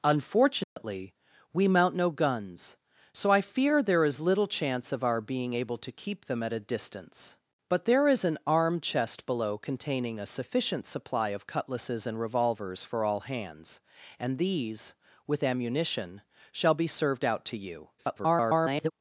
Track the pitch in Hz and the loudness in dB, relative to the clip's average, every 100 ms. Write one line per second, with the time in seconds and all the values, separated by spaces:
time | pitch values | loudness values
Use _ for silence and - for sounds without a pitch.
0 | 147 151 - 208 269 - - - 110 98 | 4 2 2 4 4 2 -6 -8 -8 -8
1 | 95 _ _ _ _ 175 196 185 180 170 | -10 _ _ _ _ 2 4 6 4 4
2 | 175 151 147 120 101 87 - - _ _ | 0 2 0 0 -6 -14 -20 -20 _ _
3 | _ - 202 196 - - 277 294 208 170 | _ -4 4 4 2 0 4 4 4 4
4 | 151 131 165 190 202 - 143 127 - 127 | 4 2 2 2 0 -2 -2 -2 -2 -2
5 | 123 113 107 131 123 120 117 120 - - | 0 0 -2 -4 -2 -2 -2 -6 -8 -10
6 | 202 208 - 120 113 113 101 110 - 98 | -10 -10 -6 -4 -2 -4 -4 -6 -6 -14
7 | 80 - - - _ _ _ 175 220 254 | -14 -20 -20 -20 _ _ _ 0 4 4
8 | 285 262 175 156 - 160 165 170 - 143 | 4 4 2 0 2 2 2 0 0 0
9 | 113 - - 120 107 107 - 131 - 135 | -2 -6 -4 -2 0 -2 -4 -6 -4 -4
10 | 120 110 101 - 123 254 - 151 - 131 | -4 -6 -8 -8 -2 -2 -2 -6 -6 -10
11 | - 120 107 101 - 151 - 123 - 117 | -4 -2 0 -4 -4 -6 -4 -6 -4 -4
12 | 117 113 113 120 120 113 98 92 - 117 | -4 -4 -2 2 2 0 -6 -8 -6 -2
13 | 107 104 - 127 92 78 82 - _ - | 0 0 -4 -8 -8 -14 -20 -20 _ -20
14 | - - 123 131 185 180 113 110 - _ | -20 -6 -4 0 0 0 -4 -6 -14 _
15 | _ _ - 147 135 127 120 135 165 - | _ _ -4 0 0 0 0 0 -2 -4
16 | 90 98 _ _ - - 165 151 165 - | -6 -12 _ _ -16 0 2 2 0 0
17 | 147 131 127 110 - 110 95 82 76 _ | -2 2 0 0 -4 -8 -8 -12 -16 _
18 | - - 160 170 113 160 165 143 160 _ | -8 -2 2 2 4 4 2 0 -4 _